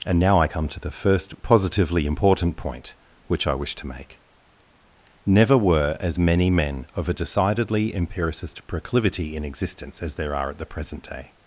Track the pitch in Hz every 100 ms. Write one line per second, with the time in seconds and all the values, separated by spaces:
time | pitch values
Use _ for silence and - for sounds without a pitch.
0 | - 87 92 95 78 78 78 - 78 -
1 | 101 95 - - - 113 95 104 80 85
2 | 73 76 98 95 87 - 76 64 - -
3 | _ _ _ 85 - 67 71 - 69 64
4 | 67 - _ _ _ _ _ _ _ _
5 | _ _ - 98 110 135 98 80 73 -
6 | 90 78 85 87 90 90 73 69 64 -
7 | 85 85 80 - 95 107 113 107 107 92
8 | 85 - 82 - 80 - - 82 - 120
9 | 107 - 78 78 73 71 92 - 69 -
10 | 82 71 78 71 69 73 80 - 73 76
11 | - - - _